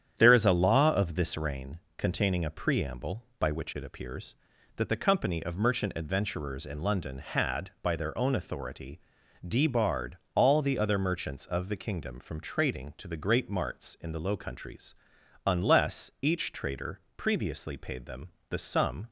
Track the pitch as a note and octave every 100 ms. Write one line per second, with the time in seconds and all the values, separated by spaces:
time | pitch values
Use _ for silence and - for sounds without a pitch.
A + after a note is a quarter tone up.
0 | _ _ A#2 B2 G2+ F2+ F#2 A#2+ D#3 -
1 | F2+ D#2+ E2 - D2+ C2+ C2+ D#2+ _ -
2 | F2+ - G2+ F2+ D#2 - - C3 C#2+ B1+
3 | D2 G#2+ - _ D#2 D#2 D#2+ C#2+ C2+ -
4 | B1+ C#2+ - - _ _ _ - G#2+ A2
5 | - G3 G2+ E2+ - F2 A#2 B2 G2+ -
6 | D#2 F#2+ G#2 - C#2+ C2+ D2+ D2 F2+ G2
7 | D2+ C2+ C#2 C#3 D#2 C2 F#2+ _ F2 E2+
8 | D#2 - C3 A#2 - C#2+ B1+ C2 C2+ -
9 | _ _ _ _ F2 A2 D3+ A#2+ G2+ C2+
10 | B1 D#2+ _ - B2+ D3+ C#3 C3+ G#2 G2+
11 | F#2+ F2+ - C2+ - F2 F#2 G#2 - F#2
12 | C#2+ B1 - D#2+ - - D3+ D#2 C#2 -
13 | - E2 F2 A#2+ - G2 C2+ - - -
14 | D#2+ D#2+ F2+ G#2 - B1+ - - - -
15 | _ _ _ - - F2+ G#2 D3+ D2+ -
16 | - _ C3+ - - - C#2+ C2+ C#2 -
17 | _ - G#3+ G3+ F#2+ C#2 - C#2+ - B1+
18 | B1+ B1+ F2 _ _ F2 - E3 F#2 C2
19 | A2+